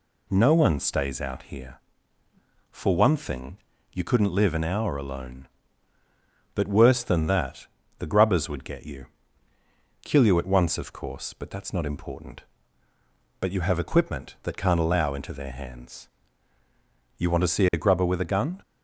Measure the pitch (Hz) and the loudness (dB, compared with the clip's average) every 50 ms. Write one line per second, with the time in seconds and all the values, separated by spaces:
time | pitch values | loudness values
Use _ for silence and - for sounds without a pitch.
0 | _ _ _ _ _ _ 98 98 110 135 160 165 156 101 78 69 - - - 76 | _ _ _ _ _ _ 2 4 4 6 6 6 4 4 2 0 -2 -2 -2 -2
1 | 69 69 65 65 71 67 64 - - - - 67 64 64 65 _ _ _ _ _ | -2 -2 -4 -6 -6 -8 -8 -10 -10 -12 -10 -10 -10 -14 -16 _ _ _ _ _
2 | _ _ _ _ _ _ _ _ _ _ _ _ _ _ _ - - 104 90 85 | _ _ _ _ _ _ _ _ _ _ _ _ _ _ _ -2 0 0 4 4
3 | 104 127 156 147 - - 69 64 64 67 90 _ _ _ _ _ _ _ _ 92 | 4 4 4 0 -2 -6 -6 -6 -6 -12 -14 _ _ _ _ _ _ _ _ -6
4 | 87 - 123 113 104 98 82 98 107 90 73 80 80 82 92 107 113 98 71 69 | 0 0 2 2 2 2 2 2 2 2 2 0 -2 -2 -2 -2 -2 -4 -4 -4
5 | 69 69 67 67 65 64 65 65 67 - _ _ _ _ _ _ _ _ _ _ | -6 -6 -8 -8 -8 -10 -12 -14 -18 -20 _ _ _ _ _ _ _ _ _ _
6 | _ _ _ _ _ _ _ _ _ _ _ 101 101 85 101 104 113 123 127 - | _ _ _ _ _ _ _ _ _ _ _ -4 -2 2 4 6 6 6 6 2
7 | - - 92 82 80 80 95 90 69 67 - - - _ _ _ _ _ _ _ | 0 0 0 2 2 2 0 0 -2 -4 -10 -16 -20 _ _ _ _ _ _ _
8 | 78 78 90 104 110 110 101 82 71 - 73 65 - - 71 64 73 76 69 67 | -8 0 4 4 4 4 4 0 0 -2 -8 -8 -8 -10 -12 -12 -10 -12 -12 -12
9 | 65 - _ _ _ _ _ _ _ _ _ _ _ _ _ _ _ _ _ _ | -14 -16 _ _ _ _ _ _ _ _ _ _ _ _ _ _ _ _ _ _
10 | - - - 147 123 107 92 85 - 92 95 95 87 80 - - 71 - - - | -8 2 4 4 6 6 4 2 2 2 2 4 4 2 0 -6 -8 -10 -12 -10
11 | - 67 67 65 - - - _ - - - 98 - - - 90 76 73 73 69 | -10 -10 -10 -10 -12 -14 -10 _ -12 -10 -10 -12 -10 -6 -4 -4 -4 -4 -6 -6
12 | - - 67 71 - 62 60 - - _ _ _ _ _ _ _ _ _ _ _ | -8 -10 -10 -10 -12 -16 -16 -18 -20 _ _ _ _ _ _ _ _ _ _ _
13 | _ _ _ _ _ _ _ _ - 92 95 92 85 92 92 82 85 - - 165 | _ _ _ _ _ _ _ _ -4 -2 -2 0 0 2 0 0 0 2 2 2
14 | 170 - 85 67 67 - - _ _ 87 - - - 95 87 85 82 82 90 87 | 2 2 -6 -8 -8 -12 -20 _ _ -8 -8 -2 0 2 2 2 2 2 2 2
15 | 78 73 69 69 - - 73 71 69 67 64 67 69 62 62 62 60 - - - | 0 0 -2 -4 -8 -8 -10 -8 -8 -8 -8 -10 -10 -10 -12 -14 -16 -16 -18 -20
16 | - _ _ _ _ _ _ _ _ _ _ _ _ _ _ _ _ _ _ _ | -20 _ _ _ _ _ _ _ _ _ _ _ _ _ _ _ _ _ _ _
17 | _ _ _ _ 87 85 85 85 90 85 - - 98 90 - 80 - 101 92 87 | _ _ _ _ -2 0 2 2 2 0 2 2 2 2 2 2 2 2 2 4
18 | 92 87 92 85 90 87 101 98 117 160 185 196 _ _ _ _ | 2 -2 0 -2 -2 -2 -2 -2 -2 -2 -6 -10 _ _ _ _